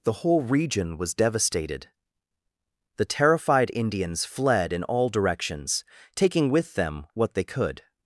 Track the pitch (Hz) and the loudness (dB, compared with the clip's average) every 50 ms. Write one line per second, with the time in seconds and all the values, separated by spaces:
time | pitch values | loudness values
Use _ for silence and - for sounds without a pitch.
0 | _ - 110 - - 170 170 160 131 113 135 151 165 143 - 101 90 82 82 78 | _ -2 -4 0 0 2 2 2 2 2 0 0 0 0 -2 -2 -2 -4 -4 -4
1 | 90 87 - - 110 117 110 110 - - - 87 78 73 73 65 - _ _ _ | -6 -4 0 0 0 2 2 0 -2 0 0 -2 -4 -4 -8 -10 -10 _ _ _
2 | _ _ _ _ _ _ _ _ _ _ _ _ _ _ _ _ _ _ _ - | _ _ _ _ _ _ _ _ _ _ _ _ _ _ _ _ _ _ _ -4
3 | 107 - - - 143 151 165 160 - - 143 131 123 - - 117 113 110 104 98 | -4 -2 0 2 4 4 4 4 2 2 4 4 4 2 0 -2 -2 -2 0 -2
4 | 92 85 85 82 - - - - 135 139 120 101 87 90 90 87 - - 120 123 | -2 -2 -4 -6 -6 -8 -4 -2 2 2 2 2 2 0 -2 -4 -2 -2 0 0
5 | 123 123 110 107 98 92 85 - - - 87 76 - 104 - - - _ - - | 0 0 2 2 2 2 0 -2 -4 -8 -8 -8 -6 -4 -6 -6 -6 _ -20 -20
6 | - _ _ - 196 185 - 170 147 131 131 165 - - - - 87 78 76 76 | -20 _ _ 0 0 2 4 2 2 4 2 2 0 0 -2 -2 -2 -2 -2 -6
7 | 71 _ _ 110 113 107 _ 95 92 - - 135 110 78 65 - _ _ _ _ | -10 _ _ -2 -2 0 _ -4 -4 -4 -2 -2 -2 -2 -4 -8 _ _ _ _
8 | _ | _